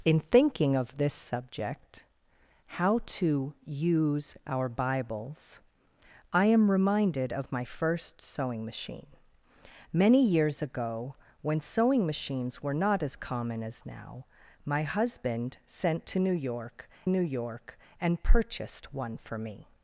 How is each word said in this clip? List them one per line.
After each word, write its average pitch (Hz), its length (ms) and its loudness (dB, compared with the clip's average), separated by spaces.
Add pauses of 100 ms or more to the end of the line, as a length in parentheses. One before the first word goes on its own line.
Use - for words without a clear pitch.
In 160 160 4
thinking 208 560 4
of 127 220 -4
this 143 160 0
subject: - 920 -8 (600)
'How 208 400 0
to 147 480 0 (140)
use 151 680 0 (120)
our 131 200 -2
Bibles,' 123 920 -4 (760)
I 190 140 6
am 220 240 6
reminded 190 600 2
of 135 200 -4
my 127 120 -4
first - 560 -4
sewing 120 460 -6
machine. - 400 -12 (880)
Many 226 320 6
years 160 380 2
ago, 120 520 -6 (280)
when 151 180 -2
sewing 233 460 2
machines 131 560 -6
were 143 100 -2
not 190 300 0
as 139 120 -4
common 117 460 -6
as 113 240 -10
now, 113 400 -14 (400)
my 147 160 -2
husband 143 760 -4 (100)
sent - 400 -4
to - 120 -2
New 185 140 2
York 120 560 -6 (180)
New 185 140 2
York 120 560 -6 (220)
and 170 240 0
purchased - 680 6
one 120 240 -6
for - 220 -8
me. 110 320 -10 (140)